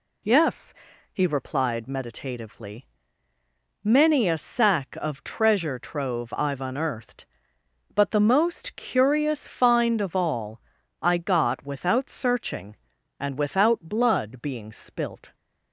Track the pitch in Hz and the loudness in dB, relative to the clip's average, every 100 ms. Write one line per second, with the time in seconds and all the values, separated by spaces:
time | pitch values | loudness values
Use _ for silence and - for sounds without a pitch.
0 | _ _ 202 254 320 - - - - - | _ _ 2 4 4 -2 -18 -20 -20 -20
1 | _ - 180 143 - 147 127 117 117 135 | _ -2 0 0 0 0 0 -2 -4 -6
2 | 120 - 139 123 113 - 107 110 _ _ | -6 -8 -8 -6 -8 -10 -12 -12 _ _
3 | _ _ _ _ _ _ _ _ 202 247 | _ _ _ _ _ _ _ _ 2 4
4 | 320 294 190 160 - - 214 160 135 - | 6 4 2 0 -4 2 2 2 -4 -6
5 | 151 143 - - 220 208 160 127 - 151 | -6 -6 -10 0 2 2 -2 -6 -6 -4
6 | 135 120 117 - 147 135 131 131 160 113 | -2 -4 -4 -2 -2 -2 -4 -2 -4 -4
7 | - - - _ _ _ _ _ _ - | -12 -20 -20 _ _ _ _ _ _ 0
8 | 202 208 208 269 339 - - - - 254 | 2 4 4 4 2 -2 -10 -12 -4 2
9 | 269 302 302 302 - - 247 240 233 226 | 2 2 0 -2 -6 2 4 4 2 0
10 | 190 190 175 123 107 110 _ _ _ _ | 0 0 0 -2 -4 -10 _ _ _ _
11 | 175 175 170 175 123 127 139 139 175 233 | 0 0 2 2 2 0 -6 -2 0 0
12 | 269 - 254 247 - 110 98 - _ _ | -2 -4 -2 0 -4 -8 -10 -18 _ _
13 | _ _ 139 131 143 190 220 233 165 214 | _ _ -6 -2 0 2 2 2 -2 0
14 | 240 170 107 120 147 123 107 - - - | 2 0 -2 -6 -6 -6 -8 -12 -10 -6
15 | 135 95 - _ _ _ _ | -6 -8 -20 _ _ _ _